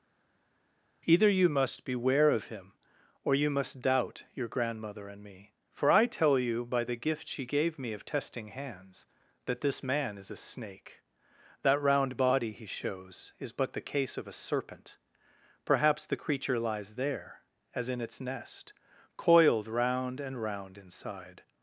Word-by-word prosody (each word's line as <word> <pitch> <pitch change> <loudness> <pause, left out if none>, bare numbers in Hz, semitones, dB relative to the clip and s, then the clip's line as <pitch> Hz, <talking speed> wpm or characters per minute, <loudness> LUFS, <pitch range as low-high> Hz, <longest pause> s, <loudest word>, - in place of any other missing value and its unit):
Either 175 +6 +7
you 185 -3 +5
must 135 -3 +1
beware 130 +4 +4
of 110 - 0
him, 100 -3 -12 0.5
or 140 - +3
you 145 +2 +3
must 140 -2 -1
doubt 130 -1 +1
your 125 -3 -4
grandmother 110 -4 -4
and 100 0 -13
me; 100 0 -18 0.2
for 145 - +3
I 220 - +8
tell 155 - +3
you, 120 -1 0
by 120 0 0
the 120 +1 -3
gift 155 +6 -3
she 135 - -3
gave 150 +5 0
me 125 -4 -5
of 105 - -9
testing 125 -6 -3
hands, 105 -7 -10 0.4
that 125 - -3
this 140 -2 0
man 130 -5 -1
is 95 -1 -9
a - - -8
snake. 105 -6 -7 0.6
That 140 +2 +4
round 140 -2 +3
body 130 -3 +2
he 105 - -13
shows 95 -3 -6
is - - -6
but - - -2
the - - -4
case 140 -3 -1
of - - -6
a - - -10
serpent. - - -3 0.7
Perhaps 150 0 +4
the - - -1
creature 135 -4 -1
lies 110 -2 -3
there, 135 +3 -4 0.3
as 125 +1 -1
in 125 -1 -3
its 115 +3 -5
nest, 130 0 -6 0.5
coiled 155 -11 +6
round 125 +3 -1
and 130 -3 -6
round 100 -3 -6
inside.' 95 -3 -8
125 Hz, 165 wpm, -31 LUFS, 110-140 Hz, 0.7 s, I